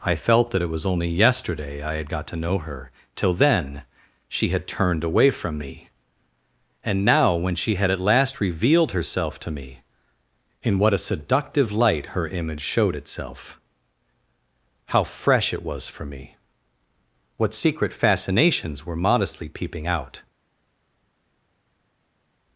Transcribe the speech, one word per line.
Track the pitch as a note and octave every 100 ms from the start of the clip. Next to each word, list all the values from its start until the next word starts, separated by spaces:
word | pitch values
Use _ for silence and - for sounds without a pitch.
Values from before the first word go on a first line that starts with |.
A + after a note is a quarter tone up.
I | F#2
felt | F2 - A#2 A#2+
that | F#2
it | E2+
was | E2
only | F#2 F2+ E2+
yesterday | E2+ A#2 A#2+ - D#2 C#2+ C#2+
I | D2+
had | D#2 D2+
got | D#2+ D2+
to | E2
know | E2 F#2
her; | D2+ C2+ C2 _ _ -
till | F#2+
then | F2+ C#3+ G#2 C#2+ C#2 - _ _ _ _
she | - F#2+
had | F2+ -
turned | - F#2 E2
away | E2 F#2 C3+
from | - F2 D2+
me. | C#2+ C2+ - _ _ _ _ _ _ _ _ _
And | - F#2+
now, | G#2 D3 B2 E2+
when | F2+
she | F2+ - F#2+
had | F#2+
at | F#2
last | F#2+ A#2+ C3+ -
revealed | G2 D#2+ A2+ E3+ D#3
herself | F#2 E2 - D#2+ -
to | -
me, | D2 C2+ C2 _ _ _ _ _ _ _ _
in | A#2 G2
what | G#2+
a | G2 -
seductive | F2+ D2 C3 - D3 A2+
light | G#2 A#2 D#2 -
her | F#2 E2
image | F2+ D#2+ D2+
showed | - - G#2 D2
itself, | - - C2 - - - _ _ _ _ _ _ _ _ _ _ _ _ -
how | A2+
fresh | F2+ - - B2+ -
it | -
was | D#2+ C#2+ -
for | - D2+
me, | C2+ C2+ _ _ _ _ _ _ _ _ _ _ -
what | A2
secret | - D#3+ D3 G2
fascinations | - A2+ F#2+ - F#2+ E3+ - E2 D2 -
were | E2+
modestly | F#2 A#2+ F#2+ - D#2+
peeping | - E2 E2 D#2+
out. | E2+ C2+ - _ _ _ _ _ _ _ _ _ _ _ _ _ _ _ _ _ _ _ _ _ _ _